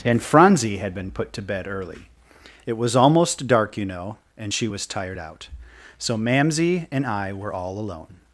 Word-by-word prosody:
"And 120 -2 +2
Phronsie 150 - +6
had 100 -1 -6
been 95 0 -9
put - - -8
to 115 - -8
bed 100 -2 -7
early. 95 -2 -9 0.7
It 115 - -4
was 120 +1 -1
almost 155 +2 +5
dark, 110 -4 +2
you 105 - -4
know, 95 +3 -10 0.2
and 105 -2 -8
she 115 +3 -1
was 100 -2 -5
tired 95 -3 -8
out; 80 -2 -14 0.5
so 120 - -2
Mamsie 160 +9 +1
and 135 -1 -2
I 100 -2 -4
were 100 +1 -9
all 95 +2 -8
alone." 95 -7 -10
110 Hz, 185 wpm, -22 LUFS, 95-130 Hz, 0.7 s, Phronsie